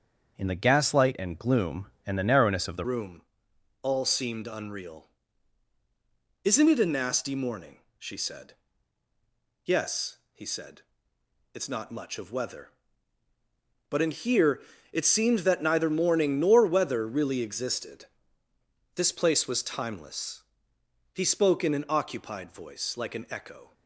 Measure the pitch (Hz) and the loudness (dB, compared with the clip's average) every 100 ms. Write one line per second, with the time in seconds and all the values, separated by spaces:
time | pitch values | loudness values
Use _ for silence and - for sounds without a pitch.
0 | _ _ _ - 98 92 123 143 139 147 | _ _ _ -6 -4 2 4 4 4 4
1 | 131 - 92 82 117 127 87 73 104 _ | 4 2 -6 -4 2 2 2 -4 -10 _
2 | - 98 98 135 110 95 - 87 120 123 | -4 -2 4 6 6 2 -4 -4 -4 -4
3 | 101 85 _ _ _ _ _ _ 135 131 | -6 -12 _ _ _ _ _ _ -2 0
4 | 127 - 123 113 107 110 104 101 87 78 | 0 -2 -2 -6 -8 -8 -8 -10 -12 -16
5 | _ _ _ _ _ _ _ _ _ _ | _ _ _ _ _ _ _ _ _ _
6 | _ _ _ _ 196 220 311 262 180 139 | _ _ _ _ 2 4 6 4 2 0
7 | 127 120 - 135 127 104 76 69 _ _ | -2 -4 -4 -4 -4 -6 -12 -20 _ _
8 | - 101 - 71 - _ _ _ _ _ | -14 -8 -10 -10 -18 _ _ _ _ _
9 | _ _ _ _ _ _ - 175 - - | _ _ _ _ _ _ -2 -2 0 -6
10 | - - _ _ 101 - 73 76 _ _ | -8 -12 _ _ -10 -10 -12 -20 _ _
11 | _ _ _ _ _ 120 - 120 104 113 | _ _ _ _ _ -12 -6 -6 -6 -12
12 | 92 - 92 123 110 73 71 _ _ _ | -10 -12 -8 -6 -6 -8 -18 _ _ _
13 | _ _ _ _ _ _ _ _ _ 147 | _ _ _ _ _ _ _ _ _ -2
14 | 160 151 233 247 156 131 - - _ 165 | -2 -2 0 4 4 2 -8 -20 _ -2
15 | - - 226 226 170 180 156 160 160 156 | 0 2 2 4 2 2 2 2 2 2
16 | 175 165 147 139 170 233 202 180 170 120 | 2 2 2 2 6 6 6 2 2 0
17 | 110 135 143 131 113 104 123 - - 69 | 0 0 0 0 -4 -4 -4 -4 -8 -18
18 | - _ _ _ _ _ _ _ _ - | -20 _ _ _ _ _ _ _ _ -2
19 | 175 - 170 156 - 123 - - 117 98 | -2 2 2 2 0 -4 -4 -6 -6 -8
20 | 73 - - - _ _ _ _ _ _ | -12 -10 -10 -14 _ _ _ _ _ _
21 | _ - 180 - 202 175 165 143 147 156 | _ -4 -2 4 4 4 2 -2 0 -2
22 | - 117 - 101 90 - 78 - - - | 0 -10 -8 -10 -10 -14 -16 -10 -8 -6
23 | 113 113 113 107 - 69 62 _ | -6 -8 -8 -12 -12 -20 -20 _